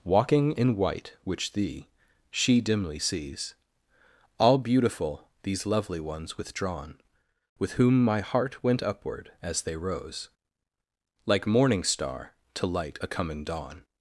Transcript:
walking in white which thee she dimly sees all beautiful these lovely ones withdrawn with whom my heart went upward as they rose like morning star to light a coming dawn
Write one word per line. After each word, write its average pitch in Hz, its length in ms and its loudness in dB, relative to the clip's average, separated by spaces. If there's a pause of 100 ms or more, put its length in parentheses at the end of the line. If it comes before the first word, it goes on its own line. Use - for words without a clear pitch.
walking 143 500 4
in 120 260 2
white 87 460 -2
which - 280 -4
thee 78 380 -4 (400)
she 120 320 4
dimly 101 360 -2
sees 73 560 -6 (840)
all 127 200 8
beautiful 117 720 0 (160)
these 98 220 -4
lovely 101 340 -2
ones 80 380 -8
withdrawn 82 580 -8 (640)
with - 160 -2
whom 127 300 6
my 107 180 2
heart 127 420 -2
went 123 180 2
upward - 500 -6 (100)
as 85 200 -4
they 80 140 -6
rose 82 540 -8 (960)
like 101 200 2
morning 110 380 4
star 65 480 -6 (220)
to - 120 -2
light 87 340 -4
a - 80 -6
coming 78 360 -6
dawn 78 400 -10 (180)